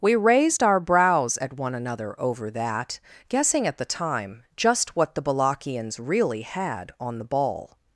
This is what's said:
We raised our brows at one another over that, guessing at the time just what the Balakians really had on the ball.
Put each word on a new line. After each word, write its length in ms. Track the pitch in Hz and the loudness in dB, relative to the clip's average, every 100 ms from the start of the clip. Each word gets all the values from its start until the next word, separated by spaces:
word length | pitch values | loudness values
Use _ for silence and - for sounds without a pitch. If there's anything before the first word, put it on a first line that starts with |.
We 140 | 202 | 4
raised 480 | 233 214 247 320 - | 4 6 6 4 2
our 160 | 233 190 | 4 2
brows 580 | 170 175 185 170 120 - | 4 4 6 4 0 -2
at 160 | 131 | -6
one 220 | 131 131 | -4 -6
another 440 | 123 123 117 107 - | -4 -6 -6 -6 -4
over 300 | 127 120 110 | -4 -2 -6
that, 500 | 117 117 110 127 - _ - _ | -4 -2 -2 -6 -12 _ -20 _
guessing 380 | 254 294 311 202 | 0 0 0 -2
at 100 | - | -4
the 80 | |
time 580 | 127 - 170 127 98 113 _ - | -8 -4 -4 -4 -6 -14 _ 0
just 380 | 226 240 - | 2 2 -2
what 180 | - 156 | 0 0
the 80 | - | 0
Balakians 800 | 143 135 135 139 143 127 113 110 | -2 2 0 0 -6 -6 -6 -8
really 400 | 120 208 185 110 | -4 0 0 -2
had 500 | 113 180 185 107 90 - | -6 -6 -6 -6 -10 -10
on 200 | 123 117 | -8 -8
the 40 | |
ball. 540 | 113 135 135 82 - _ _ | -2 0 0 -4 -12 _ _